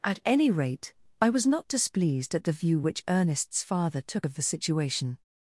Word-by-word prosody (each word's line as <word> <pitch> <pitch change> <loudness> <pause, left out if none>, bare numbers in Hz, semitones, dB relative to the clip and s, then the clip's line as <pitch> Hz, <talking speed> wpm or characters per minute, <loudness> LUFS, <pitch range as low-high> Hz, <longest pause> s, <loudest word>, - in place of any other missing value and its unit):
At 195 - -1
any 275 +4 +5
rate, 140 - -2 0.3
I 225 - +6
was 255 +1 +2
not 295 +5 +2
displeased 170 - 0
at 165 - -2
the 170 - +2
view 165 0 0
which 160 +2 -2
Ernest's 180 -5 +1
father 170 -7 -2
took 180 +5 -4
of 140 -3 -4
the 150 - -7
situation. 145 -5 -1
165 Hz, 190 wpm, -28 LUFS, 145-200 Hz, 0.3 s, I